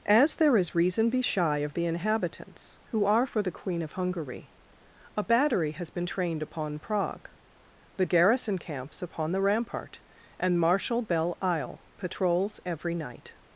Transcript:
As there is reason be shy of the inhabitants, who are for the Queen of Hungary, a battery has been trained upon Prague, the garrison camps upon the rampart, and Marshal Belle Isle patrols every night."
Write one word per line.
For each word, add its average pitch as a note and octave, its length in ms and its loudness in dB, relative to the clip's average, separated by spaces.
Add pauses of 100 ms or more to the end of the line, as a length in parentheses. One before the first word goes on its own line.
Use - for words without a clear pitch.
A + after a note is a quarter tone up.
As A#3+ 300 6
there D4 220 4
is F3+ 160 2
reason F#3 360 2
be B3+ 120 0
shy D#3+ 380 0
of D3 160 -2
the E3+ 100 0
inhabitants, E3+ 920 -4 (100)
who G#3+ 160 0
are A3+ 220 4
for G#3+ 160 -2
the F#3 80 -2
Queen F3 300 -4
of D3+ 120 -6
Hungary, F3+ 580 -4 (640)
a G#3 80 0
battery A#3 500 2
has E3 160 -8
been F3 160 -4
trained E3+ 360 -2
upon D3+ 380 -4
Prague, - 500 -4 (680)
the F#3 80 2
garrison F#3 520 4
camps C#3 440 -8
upon E3 300 -4
the F#3+ 100 0
rampart, G3+ 580 -2 (400)
and F3+ 200 2
Marshal F#3+ 420 2
Belle F3 400 -2
Isle E3 440 -2 (120)
patrols F#3 680 -2
every E3+ 300 -4
night." C#3+ 380 -8 (220)